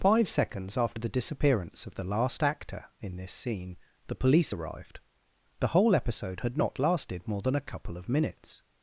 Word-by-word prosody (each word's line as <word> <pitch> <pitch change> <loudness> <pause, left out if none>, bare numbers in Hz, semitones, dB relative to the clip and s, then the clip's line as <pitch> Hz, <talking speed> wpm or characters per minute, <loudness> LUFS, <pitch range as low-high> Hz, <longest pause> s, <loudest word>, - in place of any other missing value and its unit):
Five 215 +3 +5
seconds 100 - +1
after 115 -1 -1
the 115 +1 -4
disappearance 130 - +1
of - - -13
the 95 - -6
last 115 - 0
actor 145 0 -3
in 95 -3 -8
this 95 +1 -3
scene, 90 -7 -2 0.3
the - - -5
police 145 +6 +5
arrived. 80 -2 -9 0.6
The - - +2
whole 195 +4 +5
episode 100 - 0
had 120 +4 -4
not - - 0
lasted 140 - 0
more 100 -2 -3
than 130 +1 0
a 145 0 -3
couple 85 - -10
of 90 +1 -12
minutes. 145 +4 -2
120 Hz, 185 wpm, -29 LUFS, 95-145 Hz, 0.6 s, Five